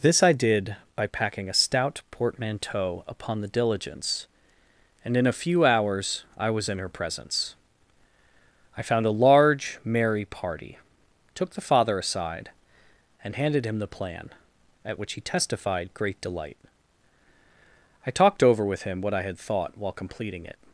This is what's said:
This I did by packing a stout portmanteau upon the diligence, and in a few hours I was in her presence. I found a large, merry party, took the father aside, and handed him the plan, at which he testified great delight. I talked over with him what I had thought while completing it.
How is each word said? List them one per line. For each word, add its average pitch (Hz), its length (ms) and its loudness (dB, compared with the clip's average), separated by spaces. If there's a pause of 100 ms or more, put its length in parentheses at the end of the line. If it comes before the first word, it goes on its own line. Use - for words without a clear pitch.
This 165 220 6
I 180 100 8
did 107 440 2 (200)
by 110 80 0
packing 104 420 -4
a 95 60 -8
stout - 560 0
portmanteau 104 960 -4
upon - 340 -6
the 104 60 -6
diligence, - 760 -2 (800)
and 120 100 0
in 123 120 4
a 120 60 4
few 170 300 2
hours 107 600 2 (120)
I 107 140 -2
was 110 180 -2
in 98 120 -4
her 95 100 -8
presence. - 640 -6 (1200)
I - 60 -10
found 113 240 0
a 107 140 0
large, 143 680 6
merry 113 400 0
party, - 540 -10 (560)
took - 180 -4
the - 80 -8
father 113 380 2
aside, 85 500 -6 (760)
and 101 120 -10
handed 147 280 0
him 110 140 -4
the 104 80 -2
plan, 90 460 -10 (520)
at 110 160 -8
which - 160 -8
he 113 80 -10
testified 95 720 -4
great 101 280 -4
delight. 85 340 -8 (1500)
I 127 40 -4
talked 196 300 4
over 113 240 6
with 98 180 -2
him 92 180 -6
what 101 120 -2
I 95 100 -2
had 95 140 -6
thought 95 380 -4
while 101 160 -8
completing 92 540 -10
it. - 140 -16 (140)